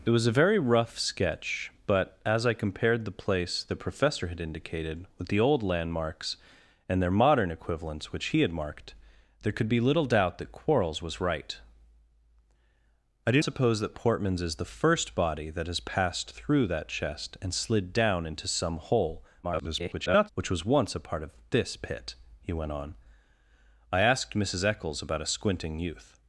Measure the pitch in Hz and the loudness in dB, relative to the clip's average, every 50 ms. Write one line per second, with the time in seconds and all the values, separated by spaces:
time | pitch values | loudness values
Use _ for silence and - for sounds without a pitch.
0 | - - 117 120 113 120 110 135 156 196 220 208 147 120 117 117 117 - - - | 4 4 4 4 4 4 4 6 4 6 4 2 4 4 4 4 4 2 -4 -4
1 | - - - - 98 82 78 - - - - - - - - _ _ - 101 95 | -4 -4 0 0 0 0 0 -2 -6 -8 -6 -6 -8 -12 -14 _ _ 2 2 2
2 | 87 - - _ _ 110 110 117 113 123 113 - 110 101 95 - - 113 117 120 | 2 0 -6 _ _ 0 0 2 2 0 0 0 -2 -4 -2 2 2 2 2 2
3 | 110 101 90 - - - 98 92 87 85 - - - - 95 - - 92 - - | -2 -6 -8 -6 -2 0 0 0 0 -2 -4 -6 -4 -4 -8 -4 -4 -8 0 2
4 | 127 151 - - - 87 85 82 85 80 78 82 - - - 80 80 80 80 82 | 2 2 2 -2 -6 -6 -4 -6 -6 -6 -8 -10 -10 -8 -6 -4 -4 -4 -6 -8
5 | 90 - _ _ 92 - 101 101 113 139 151 135 107 92 90 85 82 85 85 82 | -12 -16 _ _ -4 0 2 4 4 4 4 2 2 0 0 0 0 -2 -2 -2
6 | 80 78 - _ - - - - - - - - - _ _ _ _ - 95 92 | -2 -4 -6 _ -8 -8 -8 -10 -14 -20 -20 -20 -20 _ _ _ _ 0 2 2
7 | 90 87 95 104 120 147 156 127 101 85 80 - - - 85 78 82 80 76 78 | 4 4 4 6 6 6 6 4 2 0 -2 -6 -4 -4 -4 -4 -4 -8 -8 -8
8 | - - - 80 - - - 156 143 92 82 82 76 73 76 - - - - - | -8 -8 -8 -6 -4 0 2 2 2 2 0 -4 -6 -6 -8 -12 -16 -18 -18 -20
9 | - - - - _ _ _ _ - 107 101 - 117 110 120 117 117 131 147 170 | -20 -20 -20 -20 _ _ _ _ -4 -2 0 0 0 2 2 4 4 4 4 2
10 | 156 120 120 104 95 87 - - 78 - - - - - 156 123 92 80 78 - | 2 4 4 4 4 2 0 -6 -14 -14 -14 -4 0 2 4 4 4 2 0 -4
11 | 82 82 78 - 90 90 82 73 - - - - - - - - - _ _ _ | -6 -6 -4 0 0 0 0 -2 -4 -10 -12 -12 -12 -20 -20 -20 -20 _ _ _
12 | _ _ _ _ _ _ _ _ _ _ _ _ _ _ _ _ _ _ _ _ | _ _ _ _ _ _ _ _ _ _ _ _ _ _ _ _ _ _ _ _
13 | _ _ _ _ _ 117 120 143 160 - - - 131 117 113 104 107 - - - | _ _ _ _ _ 2 2 4 2 2 0 2 2 4 4 2 0 -4 -6 0
14 | - 117 110 - 101 95 92 85 87 82 78 - 90 - - - - 160 165 156 | 2 2 2 2 2 0 0 0 -2 -4 -4 -6 -8 -10 -4 0 2 2 2 2
15 | - - - - 87 80 76 73 78 78 78 85 82 85 87 - - - - 98 | 0 -4 0 0 0 0 0 -4 -8 -8 -6 -6 -6 -4 -4 -6 -6 -2 0 2
16 | 92 87 - - - - - - - - 151 143 123 90 85 78 78 - - - | 0 2 0 -4 -10 -10 -14 -12 -2 0 2 2 2 2 0 -4 -4 -6 -6 -6
17 | 85 76 73 - - - - - - 92 90 - - - 113 107 92 90 92 117 | -4 -6 -6 -8 -12 -14 -12 -8 -6 -4 -4 -4 -2 0 0 0 0 0 0 2
18 | 113 107 95 87 82 80 80 - - - - - 90 82 82 80 - - - 113 | 2 2 2 0 -2 -4 -8 -6 -6 -6 -4 -2 -2 -2 -4 -6 -2 0 2 2
19 | 92 78 76 - - _ _ - - 87 85 - - 80 78 - 85 87 - 98 | 2 0 -4 -8 -14 _ _ -8 -6 -4 -4 -4 -4 -6 -6 -6 -6 -6 -6 -6
20 | - - - 202 202 - _ - 90 - 95 85 87 107 135 147 110 92 - 87 | 0 4 4 4 4 2 _ -6 -2 -2 -2 -2 0 2 2 2 2 2 -4 -8
21 | - - 87 80 76 73 - - - _ - 120 95 - - - - - 71 58 | -6 -6 -8 -8 -8 -10 -14 -20 -6 _ 0 0 0 0 -6 -10 -8 -8 -8 -10
22 | - - - - - - - - - - 87 80 78 76 73 71 71 76 92 - | -10 -14 -16 -16 -20 -20 -20 -12 -8 -6 -4 -4 -4 -4 -6 -6 -8 -10 -12 -16
23 | - - - _ _ _ _ _ _ _ _ _ _ _ _ _ _ _ - 92 | -20 -20 -20 _ _ _ _ _ _ _ _ _ _ _ _ _ _ _ 2 4
24 | 101 117 135 - - - - 104 98 - - 92 92 104 107 - - 80 73 - | 4 4 4 2 -2 -4 -2 -2 0 0 0 0 2 0 0 0 -6 -6 -6 -6
25 | 76 71 78 76 78 - - - - 107 92 85 - 80 78 80 87 85 76 - | -4 -4 -4 -4 -2 -6 -6 -2 0 0 0 0 -4 -8 -6 -4 -4 -6 -6 -10
26 | - - _ _ _ | -16 -20 _ _ _